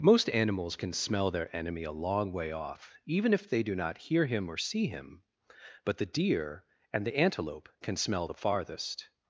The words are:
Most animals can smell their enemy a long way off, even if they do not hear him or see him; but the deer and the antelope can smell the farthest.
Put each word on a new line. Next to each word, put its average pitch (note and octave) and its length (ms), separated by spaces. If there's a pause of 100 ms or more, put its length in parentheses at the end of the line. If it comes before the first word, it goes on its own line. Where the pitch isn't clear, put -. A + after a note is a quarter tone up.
Most A3+ 280
animals G2+ 440
can F2+ 180
smell G2 360
their E2+ 260
enemy E2 280
a D#2 80
long F#2 420
way E2 180
off, D2+ 440 (100)
even G3+ 300
if - 120
they A#2 140
do G#2 140
not E2+ 240
hear E3 260
him G#2+ 240
or D#2+ 80
see G#3+ 300
him; D#2+ 340 (640)
but G2+ 140
the G#2 80
deer F2+ 560 (280)
and G#2 140
the A#2 100
antelope E2+ 540 (120)
can G2 140
smell F2 320
the D2+ 80
farthest. - 720 (220)